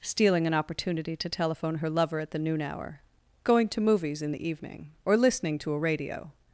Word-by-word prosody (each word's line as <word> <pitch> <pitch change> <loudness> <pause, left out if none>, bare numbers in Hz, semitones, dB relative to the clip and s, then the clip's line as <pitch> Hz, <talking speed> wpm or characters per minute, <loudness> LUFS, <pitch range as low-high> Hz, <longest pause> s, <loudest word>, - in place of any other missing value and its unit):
Stealing 185 -6 +3
an 160 - +1
opportunity 160 +1 -2
to 175 - -4
telephone 160 -1 -2
her 160 0 -3
lover 160 0 +1
at 155 0 -7
the 155 - -4
noon 160 0 -1
hour; 145 0 -8 0.4
going 235 -2 +5
to 225 - -4
movies 170 -9 +2
in 150 - -2
the 150 +3 -5
evening, 160 -1 -8 0.2
or 205 +3 +5
listening 190 -11 +3
to 150 +1 -4
a - - -1
radio. 155 -1 -3
160 Hz, 200 wpm, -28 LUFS, 155-175 Hz, 0.4 s, going